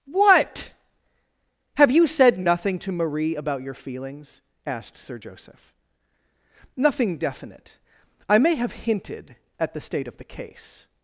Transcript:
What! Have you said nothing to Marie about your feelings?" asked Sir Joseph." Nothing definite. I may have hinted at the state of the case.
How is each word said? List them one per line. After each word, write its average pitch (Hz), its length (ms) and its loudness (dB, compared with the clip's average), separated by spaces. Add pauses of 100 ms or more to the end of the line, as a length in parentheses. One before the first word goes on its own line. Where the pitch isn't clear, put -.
What! 370 680 2 (1000)
Have 285 160 6
you 320 160 6
said 247 320 4
nothing 180 400 0
to 196 120 -8
Marie 160 440 -2
about 139 260 -6
your 131 140 -10
feelings?" 135 680 -12 (240)
asked 120 320 -10
Sir 120 220 -14
Joseph." - 560 -20 (1000)
Nothing 247 420 0
definite. 127 640 -8 (460)
I 208 120 4
may 311 180 4
have 240 160 -4
hinted - 640 -6 (220)
at 160 160 -4
the 156 60 -6
state 139 280 -6
of - 80 -14
the - 80 -18
case. - 600 -16 (180)